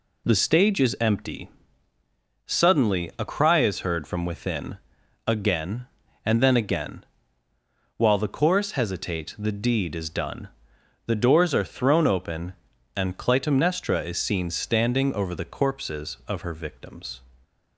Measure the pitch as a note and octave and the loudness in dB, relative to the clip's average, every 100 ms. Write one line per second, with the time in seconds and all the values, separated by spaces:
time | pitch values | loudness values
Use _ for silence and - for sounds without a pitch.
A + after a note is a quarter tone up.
0 | _ _ - G#2+ - D#3+ D3 - B2+ - | _ _ 0 2 4 4 4 4 0 2
1 | A2+ G2+ - E2+ - - _ _ _ _ | 0 0 -2 -12 -14 -20 _ _ _ _
2 | _ _ _ _ - - E3+ E3+ A2+ F#2 | _ _ _ _ -8 2 4 4 4 2
3 | F2 - G#2+ - D3+ E3+ A#2 F#2+ F#2 E2+ | -2 -6 -8 0 2 4 2 0 -2 -2
4 | D2+ F2 F2 E2 F#2+ D#2 F2 F#2 _ _ | -2 -4 -2 -4 -6 -6 -6 -12 _ _
5 | _ _ - A2+ G2+ E2 D#2+ A#2 B2 _ | _ _ -2 0 0 0 -2 -6 -8 _
6 | _ _ A2 A2+ C3 B2 G2+ E2+ D2 D#2+ | _ _ 0 4 4 4 2 -4 -4 -12
7 | - _ _ _ _ _ _ _ _ - | -18 _ _ _ _ _ _ _ _ 2
8 | A2+ G#2 G#2 - D3+ F#3+ G3+ - G#2+ F#2 | 4 4 0 2 2 2 0 -2 -2 -2
9 | - E2 D2+ - G#2+ G#2 A#2 A#2 F2 E2 | -4 -4 -6 -4 -4 -2 0 0 -2 -4
10 | D#2+ F2 D2 D2+ F#2+ _ _ _ _ _ | -6 -4 -6 -8 -14 _ _ _ _ _
11 | - A2 A#2+ D#3 F3 B2+ F#2+ - B2+ D#3+ | -4 0 4 4 4 0 -2 -2 2 4
12 | D3 F#2+ - D#2+ F2 - _ _ _ - | 4 0 -2 -6 -6 -10 _ _ _ -4
13 | F#2 - - C3 D3+ C3+ E3+ F3+ - F2 | -4 -2 0 0 2 2 0 -2 -2 -2
14 | D#2 E2+ - G2 F2 - - A2 A#2+ B2+ | -2 -6 -2 -2 -2 -4 -2 0 2 0
15 | C#3 G2+ F#2 F2 E2+ - C3+ C3 - D2+ | 0 0 -2 -4 -8 -2 -2 -2 -8 -8
16 | D2+ - - F#2+ F2+ D#2+ D#2+ - - E2+ | -8 -12 -8 -6 -6 -6 -8 -10 -16 -14
17 | - - - _ _ _ _ | -14 -14 -18 _ _ _ _